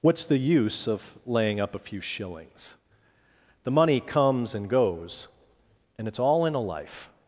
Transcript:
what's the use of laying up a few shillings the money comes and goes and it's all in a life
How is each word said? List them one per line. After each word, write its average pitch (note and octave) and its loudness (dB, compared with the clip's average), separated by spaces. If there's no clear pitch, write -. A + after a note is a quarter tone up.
what's E3 4
the C#3+ 4
use C3 2
of G#2+ -4
laying A2 0
up G2+ -2
a G2+ -10
few G2 -12
shillings - -12
the - -4
money D3+ 4
comes C3 0
and G2+ -6
goes F#2+ 0
and A2 -8
it's G#2+ -8
all D3 2
in D#3 0
a C3 0
life E2 -8